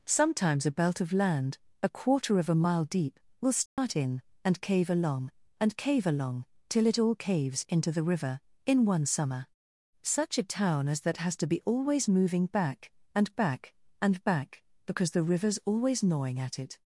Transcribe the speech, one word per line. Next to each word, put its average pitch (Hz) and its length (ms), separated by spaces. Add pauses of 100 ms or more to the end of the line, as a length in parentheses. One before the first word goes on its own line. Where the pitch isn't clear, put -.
Sometimes 185 600
a 151 60
belt 175 280
of 175 140
land 160 440 (260)
a 190 60
quarter 254 480
of 170 100
a 170 80
mile 165 300
deep 151 340 (200)
will 254 140
start - 420
in 131 260 (240)
and 180 160
cave 185 300
along 143 400 (300)
and 220 160
cave 262 300
along 131 380 (240)
till 226 180
it 226 120
all 226 160
caves 139 540
into 165 220
the 160 120
river 151 380 (260)
in 262 180
one 175 200
summer. 131 420 (560)
Such - 360
a 220 40
town 160 460
as 151 120
that 165 180
has 170 180
to 165 100
be 165 180
always 262 440
moving 185 380
back, 170 440 (240)
and 208 220
back, 160 360 (280)
and 196 240
back, 165 380 (240)
because 180 240
the 175 120
river's 180 420
always 233 380
gnawing 135 360
at 131 200
it. 131 200 (200)